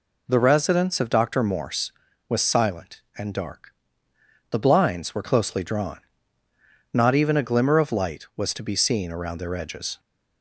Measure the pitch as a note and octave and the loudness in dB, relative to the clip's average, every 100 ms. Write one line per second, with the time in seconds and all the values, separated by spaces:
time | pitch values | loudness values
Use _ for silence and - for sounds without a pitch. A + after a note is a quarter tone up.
0 | _ _ - B2+ B2 D3+ - F3 F#3 - | _ _ 0 4 6 4 4 0 0 -2
1 | A#2 A#2 A#2 C3+ G#2+ F2+ C#2 - - _ | 0 2 2 0 0 -2 -4 -8 -10 _
2 | _ _ _ A2+ - A#2+ A2 E2+ - - | _ _ _ -2 0 2 0 -2 -16 -20
3 | _ - G#2 G2 E2 - - _ _ _ | _ -8 -6 -6 -8 -12 -20 _ _ _
4 | _ _ _ _ _ A2+ C3+ E3+ D#3 F2 | _ _ _ _ _ 0 4 4 4 -2
5 | - G#2+ - B2+ G2+ G#2 F2 G#2+ F#2 C#2+ | -8 -8 0 0 0 -6 -4 -4 -6 -10
6 | _ _ _ _ _ _ _ _ _ A#2 | _ _ _ _ _ _ _ _ _ 2
7 | A#2+ C#3 D3+ D3+ A#2 A#2+ C3 D#3 D3+ G#2+ | 4 4 2 0 2 2 4 2 2 0
8 | F#2 D#2 - - G2 - G#2+ G2 - A2 | -2 -6 -14 -6 -6 -4 -6 -2 0 0
9 | F2 E2+ E2+ E2 F2 F2+ D#2+ - - - | -2 -6 -6 -6 -6 -6 -6 -10 -12 -12
10 | _ _ _ _ | _ _ _ _